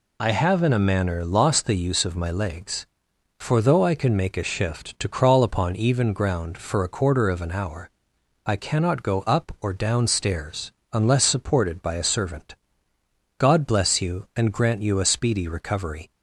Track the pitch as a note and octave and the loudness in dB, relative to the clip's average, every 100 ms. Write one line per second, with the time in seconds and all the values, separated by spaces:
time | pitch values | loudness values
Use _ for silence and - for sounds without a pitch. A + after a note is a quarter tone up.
0 | _ _ A2+ G#2+ E3 F#3+ E3 A2 G2 F#2+ | _ _ -2 2 2 4 4 4 4 4
1 | F2+ E2+ E2+ G2+ D3 D3 - G2 F2+ F2+ | 2 -2 0 4 4 2 0 -2 0 -2
2 | F#2+ F2 E2 F2+ G#2 E2+ G2+ - - _ | -2 -2 -4 -2 -4 -6 -10 -10 -12 _
3 | _ _ _ _ - A#2+ A2+ E3+ F3+ E3 | _ _ _ _ 0 2 4 4 2 2
4 | C3 G2+ F#2+ - - - F2+ E2 - - | 2 2 0 -4 -6 -4 -4 -4 -14 -8
5 | - - C3 C3 A#2+ - F2+ F#2+ A#2 B2+ | -8 2 4 6 4 0 -2 0 0 2
6 | A#2 F#2+ G2+ F2 E2 E2+ - G#2+ F2+ - | 0 0 -2 -2 -6 -10 -4 -2 -2 0
7 | C3+ C3 G#2 F2+ E2+ F#2 F#2+ E2 - _ | 2 2 2 0 -4 -4 -6 -10 -16 _
8 | _ _ _ _ - G2+ - D3+ F3 C#3+ | _ _ _ _ -4 -4 0 0 0 -2
9 | A2 G2 A2 D3 - - G2+ F#2+ A2 A#2+ | -2 -2 2 0 -2 -8 -6 -2 0 0
10 | A#2 - G#2 E2+ D2+ - - _ _ A2+ | 0 0 -2 -4 -6 -12 -14 _ _ 0
11 | A2 C#3 - C3 - C#3+ F#2 E2 E2+ E2+ | 4 4 2 -2 0 0 0 -2 -6 -4
12 | E2 - F#2 E2+ - - _ _ _ _ | -2 -2 -4 -8 -16 -20 _ _ _ _
13 | _ _ _ _ C3 E3 C#3 G#2+ F2+ - | _ _ _ _ 4 4 4 2 2 0
14 | F2+ F#2 - - A2+ G2+ A#2 A2 G#2 G2 | -2 -6 -8 -2 -2 2 0 0 0 -2
15 | F#2+ - A#2+ G2+ E2 E2 - G2+ F2 D2+ | -2 -2 -2 -2 -4 -8 -4 -4 -4 -10
16 | - _ | -16 _